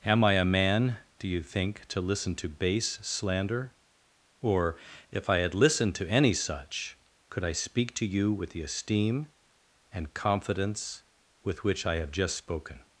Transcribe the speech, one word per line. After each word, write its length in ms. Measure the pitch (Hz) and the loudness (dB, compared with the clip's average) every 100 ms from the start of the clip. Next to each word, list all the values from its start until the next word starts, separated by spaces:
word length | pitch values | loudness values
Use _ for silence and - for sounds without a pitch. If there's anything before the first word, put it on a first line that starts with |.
"Am 200 | 107 110 | 4 6
I 100 | 107 | 6
a 120 | 98 | 6
man, 520 | 92 95 95 104 127 113 - _ | 4 4 4 4 0 -2 -12 _
do 80 | 98 | -4
you 160 | 87 | -4
think, 420 | 80 101 95 104 - | -2 -2 -2 -6 -6
to 120 | 98 | -4
listen 340 | 92 98 92 | -2 -2 -2
to 140 | 85 85 | -4 -6
base 500 | 76 90 107 113 - | -2 0 0 -2 -6
slander? 720 | - - 101 92 101 120 131 _ _ _ _ _ _ _ | -8 -4 -2 -2 -2 -4 -6 _ _ _ _ _ _ _
Or, 360 | 120 95 85 - - - - | 2 2 2 -2 -16 -20 -8
if 180 | 101 - | -4 2
I 80 | 92 | 2
had 160 | 87 | 2
listened 420 | 92 147 - 110 | 4 4 4 -2
to 120 | - 90 | -2 0
any 260 | 113 139 | 4 4
such, 640 | 87 - 73 69 - - - _ _ _ | 2 -4 -6 -8 -10 -10 -14 _ _ _
could 140 | - | -4
I 80 | 90 | -4
speak 420 | 82 - 123 120 | -4 -2 -2 -2
to 100 | - | -2
you 280 | 110 98 104 | -2 2 2
with 180 | 101 87 | 0 -4
the 100 | 85 | -6
esteem 680 | 78 - - 107 107 127 151 _ _ _ _ _ _ | -8 -8 0 0 2 -2 -6 _ _ _ _ _ _
and 220 | 92 78 | -8 -8
confidence 880 | - 104 101 - 95 101 104 - - _ _ _ _ | -2 0 0 0 -2 -2 -4 -10 -14 _ _ _ _
with 200 | 98 87 | -6 -2
which 220 | 101 92 | 0 0
I 100 | 90 | 0
have 160 | 82 76 | -2 -2
just 240 | 82 92 | -2 -2
spoken? 460 | - - 82 - 67 - _ | -2 -6 -8 -8 -18 -20 _